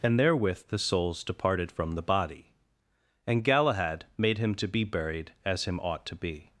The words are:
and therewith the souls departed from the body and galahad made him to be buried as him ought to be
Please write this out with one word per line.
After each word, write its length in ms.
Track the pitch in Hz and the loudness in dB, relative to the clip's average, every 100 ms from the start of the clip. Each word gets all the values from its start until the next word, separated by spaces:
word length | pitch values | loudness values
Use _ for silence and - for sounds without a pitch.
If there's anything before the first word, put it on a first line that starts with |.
and 160 | 120 117 | 4 4
therewith 480 | 147 156 101 90 - | 4 4 2 -2 -4
the 100 | 104 | -4
souls 440 | - 95 87 82 | 0 2 0 -2
departed 480 | - 90 95 92 85 | -8 -2 0 0 -2
from 200 | - 82 | -4 -4
the 100 | 82 | -2
body 520 | 82 95 82 69 - _ _ _ _ _ _ _ - | 0 0 0 -8 -20 _ _ _ _ _ _ _ -2
and 160 | 117 | 0
galahad 600 | 113 139 151 98 82 80 - - | 4 4 4 2 -2 -4 -10 0
made 220 | 110 107 | 0 2
him 160 | 110 | 0
to 120 | 101 98 | 0 -2
be 160 | 113 | -2
buried 500 | 107 90 80 80 78 _ | 0 -2 -2 -6 -8 _
as 200 | 98 92 | -4 -2
him 140 | - 90 | -2 -2
ought 260 | 87 80 - | -4 -6 -8
to 80 | |
be 340 | 87 87 76 - _ | -8 -8 -8 -16 _